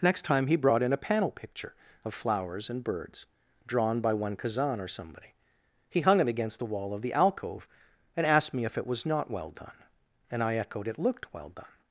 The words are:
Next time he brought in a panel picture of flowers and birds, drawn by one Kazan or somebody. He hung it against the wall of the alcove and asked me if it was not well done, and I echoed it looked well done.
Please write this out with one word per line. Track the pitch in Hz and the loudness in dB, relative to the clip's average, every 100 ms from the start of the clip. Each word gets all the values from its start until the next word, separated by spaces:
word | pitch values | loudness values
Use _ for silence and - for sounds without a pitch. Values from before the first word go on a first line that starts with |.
Next | 180 190 | 2 2
time | - 139 135 | 2 2 4
he | |
brought | 160 131 117 | 4 6 4
in | 123 | 4
a | 139 | 0
panel | - 214 170 | 2 2 0
picture | - - - - - - - | -4 -16 -12 -14 -16 -20 -10
of | 110 | -10
flowers | - 120 104 90 92 107 | -4 0 0 -2 -6 -6
and | 123 | -4
birds, | 120 87 80 - - _ _ _ - | -2 -4 -6 -14 -18 _ _ _ -2
drawn | 123 110 117 | 2 2 2
by | 110 | 2
one | 107 104 | 2 -2
Kazan | 101 117 110 143 110 | -2 -4 -2 -2 -2
or | 92 | -6
somebody. | - 85 - - _ _ _ _ _ _ | -8 -12 -16 -20 _ _ _ _ _ _
He | 175 | 2
hung | 170 196 | 4 6
it | 127 | 4
against | 113 113 - | 0 -4 -4
the | |
wall | 117 104 98 | -4 -4 -4
of | 104 | -4
the | 120 | -2
alcove | 143 190 196 90 95 - _ _ _ _ | 4 2 2 -8 -8 -14 _ _ _ _
and | - | -2
asked | 156 151 - | 4 4 4
me | 131 | -2
if | 113 - | -2 -4
it | 117 | -4
was | 123 | -4
not | 156 156 - | 0 -2 -2
well | 101 82 | -6 -6
done, | - 80 - - _ _ _ _ | -10 -16 -16 -20 _ _ _ _
and | 117 | -2
I | 113 | 0
echoed | 113 104 107 104 | 0 -2 -6 -6
it | 110 | -2
looked | 208 247 - | -2 -2 -10
well | 92 73 | -12 -12
done. | - - _ _ | -14 -18 _ _